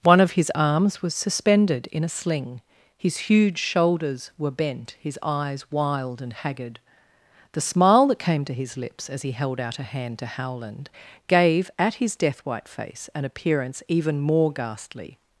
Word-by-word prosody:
One 175 +1 +10
of 190 -2 +6
his 175 -5 +1
arms 155 +7 +2
was 175 -3 -1
suspended 205 - +3
in 155 - -2
a 165 - -2
sling. 135 -8 -4 0.4
His 180 -3 -1
huge 215 -5 +4
shoulders 165 -7 0
were 150 -1 -2
bent, 140 -5 -5
his 150 -2 -8
eyes 145 -1 -4
wild 140 -4 -2
and 120 -2 -9
haggard. 125 -2 -8 0.7
The 155 - -3
smile 195 - +7
that 255 -5 +2
came 160 -5 0
to 140 - -7
his 130 -2 -7
lips 125 -2 -9
as 135 -1 -7
he 135 - -5
held 130 0 -4
out 120 -1 -5
a 140 - -8
hand 125 -3 -8
to - - -8
Howland 125 +1 -9 0.4
gave 175 0 +5
at 220 0 +2
his 225 -2 -2
death 150 -5 0
white - - -6
face - - -11
an 145 -2 -5
appearance 135 -2 -3
even 160 -3 0
more 155 +2 +3
ghastly. 115 -7 -10
150 Hz, 175 wpm, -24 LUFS, 130-175 Hz, 0.7 s, One